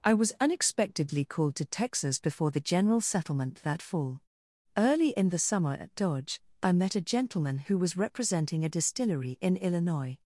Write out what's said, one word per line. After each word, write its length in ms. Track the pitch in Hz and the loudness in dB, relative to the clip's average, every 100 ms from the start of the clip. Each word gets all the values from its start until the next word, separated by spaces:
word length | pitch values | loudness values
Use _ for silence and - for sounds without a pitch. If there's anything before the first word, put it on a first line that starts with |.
I 120 | 214 | 4
was 180 | 220 226 - | 4 2 2
unexpectedly 840 | 285 349 - - 202 - 147 147 | 0 2 -2 0 -2 0 0 -2
called 300 | 143 - 151 143 | -2 0 -2 -2
to 80 | |
Texas 520 | 151 - 247 - 143 127 | -8 -4 -2 -2 -2 -2
before 320 | 156 - 151 | -2 0 -2
the 100 | 143 | -2
general 420 | - 175 208 226 | 0 2 4 2
settlement 600 | - 190 160 143 131 - | 0 -2 -2 -2 -4 -4
that 220 | 151 151 | -6 -6
fall. 360 | - 170 135 131 _ _ _ _ _ | -4 -4 -4 -6 _ _ _ _ _
Early 340 | - 233 302 320 | 0 2 4 2
in 200 | - 190 | 4 2
the 80 | 175 | 2
summer, 360 | - 202 156 | 0 0 0
at 200 | 135 - | -2 -8
Dodge, 480 | - 196 135 147 - - - | -4 -2 -2 -6 -12 -14 -2
I 80 | 190 | 2
met 240 | 180 185 | 4 2
a 60 | 202 | 0
gentleman 580 | 165 240 262 180 143 135 | -2 -2 0 -2 -2 -2
who 180 | 143 196 | 0 0
was 180 | 180 | 0
representing 720 | 180 214 - 233 175 151 160 | 0 -4 -2 -2 0 0 0
a 40 | 160 | 0
distillery 680 | 165 156 - 233 151 127 127 | 0 -2 0 0 0 -4 -2
in 160 | 185 185 | 0 0
Illinois. 600 | 185 175 170 156 131 135 _ | 0 0 0 0 -4 -8 _